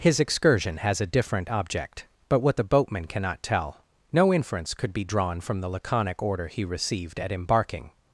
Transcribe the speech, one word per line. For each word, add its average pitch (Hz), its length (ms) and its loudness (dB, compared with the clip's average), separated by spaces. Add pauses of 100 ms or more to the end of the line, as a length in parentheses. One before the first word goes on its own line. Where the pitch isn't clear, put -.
His 160 180 4
excursion 110 580 2
has 101 220 0
a 107 60 0
different 98 460 0
object; - 560 -6 (200)
but 135 120 2
what 131 180 2
the 117 80 0
boatman 101 400 2
cannot 92 400 -4
tell. 80 400 -2 (300)
No 185 200 6
inference 110 400 -2
could 95 200 -4
be 104 100 -2
drawn 90 380 -2
from 98 180 -4
the 92 80 -4
laconic 92 560 -2
order 92 240 -2
he 104 160 -6
received 90 560 -4
at 98 140 -4
embarking. 90 580 0 (220)